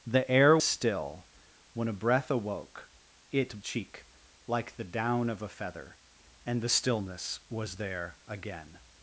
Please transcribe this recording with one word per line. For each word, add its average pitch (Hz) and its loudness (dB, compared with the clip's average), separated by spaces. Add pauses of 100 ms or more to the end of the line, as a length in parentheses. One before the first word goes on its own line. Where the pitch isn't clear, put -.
The 127 4
air 139 10
still; 95 0 (480)
when 117 -2
a 113 -2
breath 113 2
awoke, 104 -4 (420)
it 127 -2
cheek - -8 (400)
like 117 -2
the 113 -6
down 117 0
of 104 -6
a 104 -6
feather, 85 -10 (500)
and 120 0
the 113 -2
stillness 101 -2 (100)
was 107 -6
there 90 -6 (120)
again. 90 -12 (240)